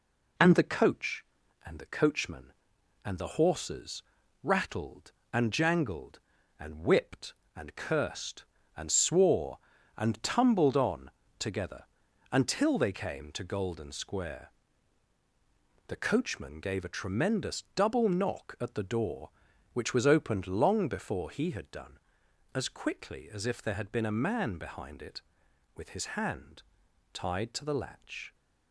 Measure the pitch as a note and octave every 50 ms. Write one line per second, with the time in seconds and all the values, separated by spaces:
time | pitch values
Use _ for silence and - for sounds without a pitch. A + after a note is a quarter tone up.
0 | _ _ _ _ _ _ _ _ E3+ F3+ E3+ - D#3 - - - A#3 G#3 - _
1 | - - - - _ _ _ _ _ _ _ _ _ - D#2+ D#2 - _ - -
2 | D#3 D3+ - - - - D#2+ C2 C2 C#2 _ _ _ _ _ _ _ _ _ _
3 | _ G#2 F#2+ E2+ F2+ - - - D#3 F3+ E3 - - - D2+ B1 A#1+ - - -
4 | _ _ _ _ _ _ _ _ - - - F#2+ - - - F#2+ D2+ C2+ A1+ -
5 | _ - _ _ _ _ - A#2+ A#2+ A2 G#2 - D#3+ E3 E3+ F3 D3+ G#2+ F2 C#2+
6 | B1+ - - - _ _ _ _ _ _ _ _ D2+ D#2 D2+ D#2 E2 A2 F#3+ -
7 | - _ - _ - - - _ _ _ _ E2 D2+ D2 _ - - - D#3+ D3+
8 | A#2 D2+ - - - - - - - _ _ _ _ _ _ - D#2+ D#2 - -
9 | - - D#3 F3+ F#3+ F3 C3 F#2 D2 C2+ B1+ - _ _ _ _ _ _ _ -
10 | A2 A#2 A2 - - - - A#3+ C4 B3+ A3+ F#3+ D#3 C#3 - C#3+ C3 G2+ E2 C2
11 | C2 - _ _ _ _ _ _ - A2+ F#2 A2+ F#2 - - B1 - _ _ _
12 | _ _ _ _ _ _ - C3+ B2+ - - - C#4 D#4+ C#4 G3 C3 G2+ F#2 -
13 | G2+ F2 D2 C#2 C#2 D2+ - - G2 F2 G#2 G2 F#2+ F#2 E2+ D#2 D2 C#2+ - -
14 | - - - F#2+ F2+ D#2+ C#2 C2 C2+ - _ _ _ _ _ _ _ _ _ _
15 | _ _ _ _ _ _ _ _ _ _ _ _ _ _ _ _ _ - F2+ -
16 | - - G3+ B3 B3 - - - D#2+ C2+ D2 D#2+ - G2 F#2+ F#2+ F2 F2 - -
17 | - G2 F#2+ A2+ D3+ G#3 A#3 G3 A2+ F2 - - - _ _ - G3 A3 A3+ B3
18 | A#3 G3+ F3 F3 G3 F#3 - - _ - - _ A#2+ - _ A2 G2+ F#2 A#2 A#2
19 | A2+ F2 C#2 C2+ D2+ - _ _ _ _ _ _ _ _ _ B2 A2+ - - B2
20 | A2+ C#3+ D3+ D#3 - - A2 F#2+ F2+ F#2+ F#2 G#2 C3+ F3+ G#3+ A3+ F#3+ B2+ F#2+ E2+
21 | - - A2 F#2 D#2+ D2 - - D3 F3+ C3+ F#2 D2 _ - D2 C2+ C#2 C#2 -
22 | _ _ _ _ _ _ _ _ _ _ _ B2+ B2+ - _ - - D4+ F#4 -
23 | - - - C2+ - A2 A2 G#2 G2 B2 A#2+ - - A2+ G2 F#2 A2 - - A#2+
24 | A2 G#2+ G#2 A2 C3+ F#3 A#3+ A#3+ F#3+ A#2+ F2+ D#2 - - - - C#2 C#2 D2 -
25 | - - - - _ _ _ _ _ _ _ _ _ _ _ - D#2+ - - F#2
26 | - - - G#3 A3 F3 F#2+ C#2 C#2+ C#2 - - _ _ _ _ _ _ _ _
27 | _ _ _ - - F2+ F2 F#2+ A2 A#2 - - C#3+ D3 D3 C3 F2+ - - _
28 | _ - - - - - _ _ _ _ _ _ _ _